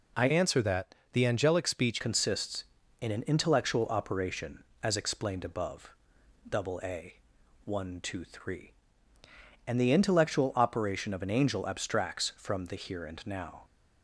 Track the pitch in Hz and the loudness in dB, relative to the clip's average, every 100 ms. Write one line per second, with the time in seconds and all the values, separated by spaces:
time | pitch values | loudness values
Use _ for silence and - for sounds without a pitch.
0 | _ - 127 160 185 135 104 92 - - | _ 0 4 4 4 2 2 0 -4 -18
1 | _ 123 123 120 147 175 - - 123 - | _ 2 2 4 4 4 0 0 0 0
2 | - 104 - 95 - - - _ _ _ | -2 0 0 -2 -4 -10 -12 _ _ _
3 | 117 104 - 156 170 139 - 123 113 107 | -4 -4 2 2 4 4 4 0 2 -2
4 | - 95 92 - 78 - - _ 113 101 | -2 -2 -2 -4 -10 -12 -20 _ -2 -2
5 | - - 107 92 87 87 82 69 - _ | -4 -4 -4 -4 -6 -4 -4 -6 -18 _
6 | _ _ _ _ - 107 92 90 92 87 | _ _ _ _ -4 -4 -2 -6 -6 -8
7 | 87 - _ _ _ _ - 101 92 90 | -10 -20 _ _ _ _ -4 -4 -4 -6
8 | - 95 82 - - 92 - _ _ _ | -8 -8 -10 -10 -8 -8 -10 _ _ _
9 | _ _ - - - - - 120 123 156 | _ _ -20 -20 -20 -14 -4 2 6 6
10 | 202 175 156 - 135 - 120 120 104 95 | 6 4 4 2 2 4 2 2 -2 -2
11 | 110 95 95 113 139 101 92 92 - 110 | -4 -4 0 2 2 0 -4 -6 -2 0
12 | 90 - - - - 98 87 98 - 90 | 0 -4 -6 -6 -4 -4 -4 -8 -8 -8
13 | 80 80 - 98 80 73 - _ _ _ | -8 -10 -8 -6 -8 -12 -20 _ _ _